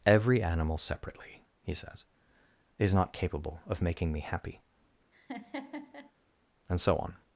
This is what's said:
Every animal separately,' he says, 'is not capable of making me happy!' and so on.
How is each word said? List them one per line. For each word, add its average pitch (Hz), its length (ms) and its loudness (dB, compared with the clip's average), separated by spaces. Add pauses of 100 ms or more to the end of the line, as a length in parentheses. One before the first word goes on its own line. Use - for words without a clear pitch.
Every 107 360 6
animal 80 360 0
separately,' - 640 -6 (180)
he 92 120 -6
says, - 320 -10 (720)
'is 95 160 4
not 92 200 4
capable 80 540 -4
of 101 140 -2
making 85 300 0
me 76 100 -2
happy!' - 400 -8 (2000)
and 90 140 -2
so 87 160 2
on. 90 200 -10 (180)